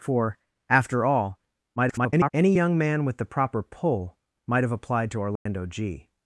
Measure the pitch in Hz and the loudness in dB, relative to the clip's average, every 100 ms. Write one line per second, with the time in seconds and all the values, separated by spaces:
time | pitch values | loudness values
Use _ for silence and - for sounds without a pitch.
0 | - 123 113 - _ _ _ 131 120 123 | 0 0 0 -4 _ _ _ 4 4 0
1 | 120 135 98 95 _ _ _ - 123 120 | 2 2 0 -6 _ _ _ -2 -2 0
2 | 123 156 120 147 190 190 175 165 151 151 | 0 2 2 2 4 4 2 2 0 0
3 | 143 120 110 - 135 113 - - 175 110 | -2 -4 -4 -2 -2 -2 -6 -4 -2 -2
4 | 90 _ _ _ - 123 123 117 - 117 | -4 _ _ _ -2 0 0 -4 -2 -2
5 | 113 113 101 104 107 95 90 87 107 71 | -2 -4 -4 -6 -6 -6 -6 -6 -6 -8
6 | _ _ | _ _